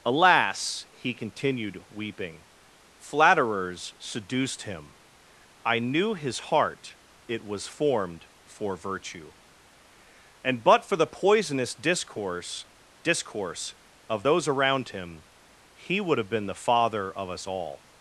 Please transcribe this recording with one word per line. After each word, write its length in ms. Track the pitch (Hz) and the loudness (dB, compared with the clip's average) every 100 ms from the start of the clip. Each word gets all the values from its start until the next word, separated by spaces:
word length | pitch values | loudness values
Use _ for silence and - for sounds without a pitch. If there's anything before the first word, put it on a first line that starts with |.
Alas!" 840 | 117 139 180 160 104 95 - - - | 0 6 8 8 4 -2 -6 -8 -12
he 220 | - 131 | -8 -8
continued, 720 | 113 110 - 139 127 104 87 - | -6 -10 -2 -2 0 -6 -8 -14
weeping, 580 | 104 107 95 90 78 - - - - - - | -10 -10 -8 -10 -12 -20 -20 -20 -20 -20 -20
"flatterers 960 | - 147 160 180 120 101 90 87 - - | -4 6 8 8 4 0 -4 -6 -12 -14
seduced 640 | - 127 95 127 131 - | -10 -8 -4 -2 -2 -4
him. 340 | - 85 73 - - - - - - - | -10 -10 -12 -20 -20 -20 -20 -20 -20 -6
I 160 | 117 117 | 0 0
knew 360 | 120 147 214 | 2 0 0
his 340 | 190 143 107 - | -2 -6 -6 0
heart, 480 | 156 101 76 - - - - - | 2 2 -2 -18 -20 -20 -20 -8
it 160 | 113 | -6
was 220 | 104 104 - | -6 -8 -10
formed 600 | - 147 120 92 82 - - | -2 0 2 -2 -8 -18 -20
for 340 | - - 104 90 | -20 -8 -6 -6
virtue; 580 | 98 95 - 90 76 - - - - - - - - - - - | -6 -8 -8 -14 -18 -20 -20 -20 -20 -20 -20 -20 -20 -20 -20 -6
and, 220 | 131 123 | -2 2
but 220 | 131 226 - | 6 6 4
for 100 | 190 | 0
the 100 | 147 | 0
poisonous 680 | - 190 214 165 135 120 | 2 4 4 4 -2 -2
discourse 920 | - 147 175 - 117 98 87 - - - - - - | -2 -2 -2 -4 -6 -6 -6 -8 -14 -14 -20 -20 -6
discourse 720 | 156 170 - 110 90 76 - - - - - | -2 -2 -4 -6 -6 -8 -12 -14 -20 -20 -6
of 160 | 110 | 0
those 240 | 131 170 151 | 2 2 2
around 440 | 135 135 135 120 | 2 2 2 -2
him, 360 | 101 87 82 - - - - - | -10 -12 -14 -20 -20 -20 -20 -20
he 260 | - - 185 | -20 -4 -2
would 200 | 185 131 | 2 0
have 100 | 98 | 0
been 180 | 110 98 | -4 -4
the 80 | |
father 560 | 90 - 117 117 107 95 | -4 2 4 4 0 -4
of 200 | 95 95 | -6 -8
us 160 | 87 95 | -8 -8
all. 400 | 95 80 69 - - | -8 -8 -12 -20 -20